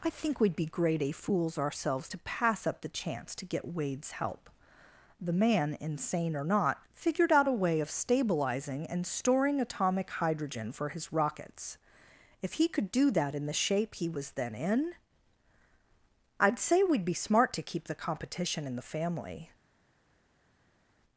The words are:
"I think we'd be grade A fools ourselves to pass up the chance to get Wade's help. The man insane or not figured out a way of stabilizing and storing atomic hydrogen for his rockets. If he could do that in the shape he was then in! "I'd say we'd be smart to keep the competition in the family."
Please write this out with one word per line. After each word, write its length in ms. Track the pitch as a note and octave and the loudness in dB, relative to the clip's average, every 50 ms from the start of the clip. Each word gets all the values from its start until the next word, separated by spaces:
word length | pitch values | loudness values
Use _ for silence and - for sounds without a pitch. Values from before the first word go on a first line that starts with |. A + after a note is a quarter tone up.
| - | -2
"I 60 | A3 | -4
think 300 | - - - D#4 C#4 - | -4 -2 -4 -4 2 2
we'd 160 | A3+ G3+ D#3+ | 2 2 4
be 100 | - E3 | 0 -4
grade 380 | D#3 - - E3+ D#3+ D#3+ D#3 D3 | -2 0 2 2 2 2 2 0
A 80 | C#3 | -2
fools 480 | D#3+ - - - G#3 F3 E3+ D#3+ - D#3 | -2 -4 -2 0 2 2 2 0 -2 -2
ourselves 500 | C#3 D3 - - - D3+ C3+ C3 - | -2 -2 -4 -2 -2 0 0 0 -4
to 100 | - - | -8 -12
pass 480 | F3 _ - - - B3 A3+ A3 - - | -10 _ -10 -4 0 0 0 0 2 -2
up 140 | E3 - - | -2 -4 -2
the 80 | - | -10
chance 480 | D#3 - - - E3+ B2 - - - - | -8 -8 -6 -6 -6 -6 -6 -8 -10 -10
to 100 | - F#3+ | -10 -6
get 280 | F3+ - D3+ - - E3+ | -4 -4 -4 -4 -4 -4
Wade's 380 | F3 D3 C#3+ C3+ C3+ - - | -4 -2 -2 -4 -6 -8 -10
help. 360 | - - - - - - _ - - _ _ - - - - - - - - _ _ _ | -6 -4 -4 -4 -4 -8 _ -20 -20 _ _ -20 -20 -20 -20 -20 -20 -20 -20 _ _ _
The 140 | F#3 F3 E3+ | -4 0 2
man 420 | F3+ G#3+ A#3 A3+ F3+ D3 D3+ D3+ | 4 4 4 4 4 2 0 -2
insane 600 | - - D#3+ D3+ D3 - - - E3+ E3+ E3 D#3 | -4 -4 -4 -4 -4 -4 -2 -2 0 0 0 -2
or 80 | C#3+ C#3 | -2 0
not 340 | D#3+ G3+ G#3 E3+ C#3 - - - _ _ | 2 2 4 4 2 0 0 -8 _ _
figured 380 | - - E4+ D#4 - E4+ D#4+ | -2 -2 0 2 2 4 6
out 160 | D#4+ C#4+ C#4 | 6 6 6
a 40 | C#4 | 4
way 280 | C4 G#3 F#3 F3 E3 D#3 | 2 2 2 2 2 2
of 100 | D3 - | 0 -2
stabilizing 960 | - - - - A#3+ C4 C4+ G#3+ F3+ D3 C#3 C3 A#2+ C3+ C#3+ D3 C3 C#3+ E3 | -4 -6 0 2 2 2 4 2 2 2 2 0 0 -2 -4 -4 -4 -4 -4
and 220 | - - F3+ F3 | -4 -4 -4 -2
storing 520 | - - - - B3+ B3+ C4+ C4+ C#4+ C#4+ C#4 | -2 -6 0 2 2 4 4 4 2 2 0
atomic 520 | B3 - - - G3 F#3 F#3 F#3+ F#3+ - | 0 -2 0 0 2 2 2 0 -2 -4
hydrogen 600 | - - F3 D#3+ D#3+ D3+ D3+ C3+ - A#2 A2 G#2+ | -4 0 0 0 0 0 -2 -6 -4 -6 -6 -6
for 180 | C3 - D3 D3 | -4 -4 -6 -6
his 220 | - E3 - - | -4 -8 -10 -2
rockets. 680 | D#3+ D#3+ D3+ D3 - - - - _ - - - - _ _ _ - - - - - - - _ _ _ - | 0 0 0 0 -2 -6 -16 -16 _ -12 -12 -12 -12 _ _ _ -20 -20 -20 -20 -20 -20 -20 _ _ _ -6
If 100 | F#3 - | -6 0
he 140 | - D#4+ | 0 0
could 240 | E4 - - G#3+ F3+ | 2 2 -2 -2 0
do 180 | - B3 C#4+ C#4+ | 2 4 4 4
that 240 | G3+ F3 D3 C#3+ D3 | 4 2 2 2 -2
in 140 | C#3+ D3 | -2 -2
the 60 | D3+ D3+ | -2 -2
shape 420 | - - - G3 G3+ A3 G#3+ - | -2 0 2 2 2 2 -2 -4
he 120 | - F3 | -4 -4
was 240 | E3 E3 D3 C#3 - | -2 -2 -4 -6 -6
then 220 | - C3+ B2 A#2+ G#2+ | -6 -4 -4 -4 -4
in! 400 | A2 C#3+ F#3 G#3+ B3+ D4+ E4+ F4 - _ _ _ _ _ _ _ _ _ _ _ _ _ _ _ _ _ _ _ _ _ _ _ _ _ _ _ _ | -4 0 2 2 2 2 0 -4 -10 _ _ _ _ _ _ _ _ _ _ _ _ _ _ _ _ _ _ _ _ _ _ _ _ _ _ _ _
"I'd 200 | F#3+ G3+ A#3+ - | 4 4 4 2
say 240 | - - E4+ F#4 G4+ | 2 4 4 4 6
we'd 220 | F#4 D#4 G#3+ F3 | 4 2 2 2
be 100 | F3+ E3 | 0 -2
smart 360 | - - - G#3+ A3 B3+ B3 - | -2 0 4 4 4 4 4 0
to 100 | - - | -8 -8
keep 220 | - - E3+ - | -6 -6 -6 -6
the 100 | - D3+ | -6 -8
competition 720 | - - - D#3+ - - - - - F3 - - E3 D3 | -6 -4 -6 -4 -4 -6 -10 -6 -4 -4 -4 -4 -4 -4
in 80 | C3+ B2 | -6 -6
the 80 | B2 - | -6 -8
family." 680 | - - D#3 E3 E3+ F3 D3 - F#2 E2+ - E3 - _ _ _ _ _ _ _ _ _ _ _ _ _ _ _ _ _ _ _ _ _ _ _ _ _ _ _ _ _ _ _ _ _ | -6 -4 -4 -2 -2 -2 -4 -6 -8 -10 -12 -12 -16 _ _ _ _ _ _ _ _ _ _ _ _ _ _ _ _ _ _ _ _ _ _ _ _ _ _ _ _ _ _ _ _ _